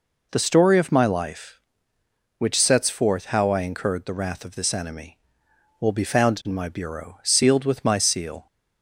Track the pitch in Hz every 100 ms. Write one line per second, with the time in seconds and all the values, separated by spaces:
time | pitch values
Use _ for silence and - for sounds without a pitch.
0 | _ _ _ 107 - 165 185 190 165 139
1 | 120 90 82 80 - - _ _ _ _
2 | _ _ _ _ 113 - - 127 - -
3 | 113 92 - 110 101 98 92 90 104 90
4 | 87 95 95 87 90 92 92 101 85 80
5 | 80 _ _ _ _ _ _ _ 113 104
6 | 95 120 117 107 101 95 87 98 85 80
7 | 82 - - - 127 135 135 135 120 104
8 | - 95 82 78 _ _ _ _